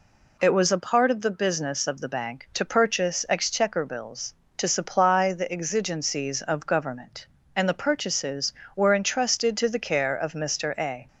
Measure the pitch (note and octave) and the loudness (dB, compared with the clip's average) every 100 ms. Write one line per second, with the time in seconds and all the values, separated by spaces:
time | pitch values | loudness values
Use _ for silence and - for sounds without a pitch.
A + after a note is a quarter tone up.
0 | _ _ _ _ F#3 F#3+ F3+ F#3 - A#3+ | _ _ _ _ 4 4 4 0 2 4
1 | B3+ A3+ G#3+ F#3 G3 E3 D3 C#3 - C#3 | 4 2 -2 0 -2 0 -4 -2 -4 -4
2 | D3 C3 A#2 C3 - - F3+ A#3 A3+ - | -4 -4 -4 -8 -10 -6 0 2 2 2
3 | F3+ E3+ - F#3 - - A3 F3+ C#3+ B2 | -2 -2 -2 -2 -2 0 0 0 -2 -6
4 | A2+ A2+ - _ _ - F#3 - F3 - | -8 -10 -12 _ _ -4 -2 -2 0 4
5 | F#3 F#3 F#3+ F3 F#3 F3 D#3 A3 F#3+ D#3+ | 6 6 2 0 -4 -4 -2 -2 -2 -4
6 | C#3+ D3+ C#3 C#3 - D#3 - E3 D3 B2 | -2 -4 -4 -6 -2 -4 0 0 0 -8
7 | A#2 - - _ _ - F#3+ F3+ C#4+ D4 | -12 -18 -20 _ _ 0 0 0 0 0
8 | G3 - C#3 C#3 - - - - G3+ G3+ | -2 -4 -4 -4 -6 -8 -12 2 4 4
9 | G3 - B3 - A#3 G#3+ A#3 A3+ - D3+ | 2 0 0 2 0 0 0 -2 0 0
10 | C3+ C3+ D#3+ D#3+ D3+ - D3+ D3 D3+ B2 | 2 -2 -4 -4 -4 -4 -4 -4 -4 -6
11 | B2+ _ | -14 _